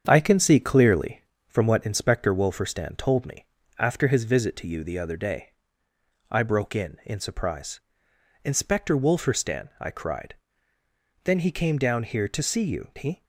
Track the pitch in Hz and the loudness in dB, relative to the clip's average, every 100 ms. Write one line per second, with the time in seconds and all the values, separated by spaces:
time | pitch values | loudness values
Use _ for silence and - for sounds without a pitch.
0 | - 147 151 196 - 139 - 135 120 85 | 6 4 6 4 6 4 6 6 6 4
1 | - - _ _ _ - 113 110 107 104 | 0 -10 _ _ _ 0 2 2 0 -2
2 | - 117 107 92 98 - 95 - 78 - | 0 2 2 2 0 -2 -6 -6 -8 -4
3 | - 131 - - _ _ _ - 117 - | 0 0 -2 -18 _ _ _ -4 -4 0
4 | 139 131 113 127 107 - 85 82 78 90 | 0 2 2 0 0 -6 -8 -6 -6 -6
5 | 82 82 101 85 - _ _ _ _ _ | -6 -6 -6 -6 -10 _ _ _ _ _
6 | _ _ _ 113 117 107 98 110 85 73 | _ _ _ -2 0 0 0 -6 -6 -10
7 | - 104 - - 92 76 - - _ _ | -10 -8 -8 -4 -4 -6 -12 -16 _ _
8 | _ _ _ _ - 139 - 202 - 147 | _ _ _ _ -4 -4 -2 -4 0 0
9 | 139 170 - - - 69 - _ - - | 2 0 0 -2 -4 -6 -10 _ -12 -8
10 | 80 69 - - _ _ _ _ _ _ | -6 -6 -10 -20 _ _ _ _ _ _
11 | _ _ - 185 175 - 165 147 127 120 | _ _ -2 0 0 0 -2 0 0 0
12 | 113 117 104 - - 233 196 78 - - | -2 -4 -2 -2 -4 -2 -2 -4 -8 -10
13 | 135 185 | -8 -8